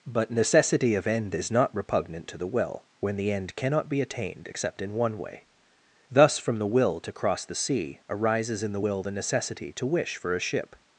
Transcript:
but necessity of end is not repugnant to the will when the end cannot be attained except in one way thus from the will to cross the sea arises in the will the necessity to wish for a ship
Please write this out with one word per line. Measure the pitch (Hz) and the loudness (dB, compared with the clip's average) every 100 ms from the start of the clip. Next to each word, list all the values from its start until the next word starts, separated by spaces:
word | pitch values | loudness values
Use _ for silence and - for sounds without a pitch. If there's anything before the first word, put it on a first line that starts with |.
| - | -2
but | 117 113 | -2 0
necessity | 117 110 160 - 147 123 | 2 6 6 6 2 2
of | 101 | 2
end | 107 113 101 | 0 -2 -2
is | 85 90 | -4 0
not | 113 135 | 2 2
repugnant | 101 - 104 82 82 82 | -2 0 -2 -2 -10 -10
to | 80 | -8
the | 90 | -2
will | 117 82 - _ _ | 0 -2 -6 _ _
when | 101 101 | -4 0
the | 101 | 0
end | 101 92 | -2 -4
cannot | - 131 151 - | -4 0 0 0
be | 139 | -2
attained | 127 - 95 - - | -2 -4 -6 -8 -12
except | - 85 - | -6 -6 -4
in | 98 | -6
one | 107 117 107 | 0 -2 -2
way | 50 - _ _ _ _ _ _ _ | -10 -12 _ _ _ _ _ _ _
thus | 123 147 - | 6 6 6
from | - 113 | -2 0
the | |
will | 104 120 113 98 | 4 4 4 2
to | - | -8
cross | - 107 92 | -2 0 0
the | - | -4
sea | 85 - 131 73 - - | -6 0 0 -2 -8 -8
arises | 101 110 113 113 107 | 0 2 2 0 -2
in | 107 | -2
the | 101 | 0
will | 104 98 | 0 0
the | 98 | -2
necessity | 98 92 127 - - 73 | -4 -2 -2 -2 -8 -10
to | - 127 | -4 -2
wish | 170 - - | 0 -2 -6
for | 90 | -2
a | 90 | -2
ship | - - - - _ | 0 -4 -4 -16 _